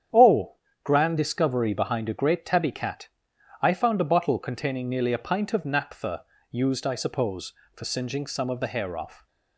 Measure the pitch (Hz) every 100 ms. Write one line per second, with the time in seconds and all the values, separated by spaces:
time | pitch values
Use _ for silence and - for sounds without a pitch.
0 | _ 226 240 127 90 _ _ _ - 143
1 | 160 160 147 - 156 127 113 101 104 117
2 | 110 107 143 175 - 180 156 - - -
3 | - _ _ _ _ - 147 185 240 208
4 | 151 170 160 117 - 123 139 131 123 127
5 | 123 117 - 190 202 208 147 143 - -
6 | 104 85 _ _ _ 120 135 131 143 127
7 | 147 - 113 92 - _ _ - - 127
8 | 123 139 143 - 127 127 123 120 95 82
9 | 82 - _ _ _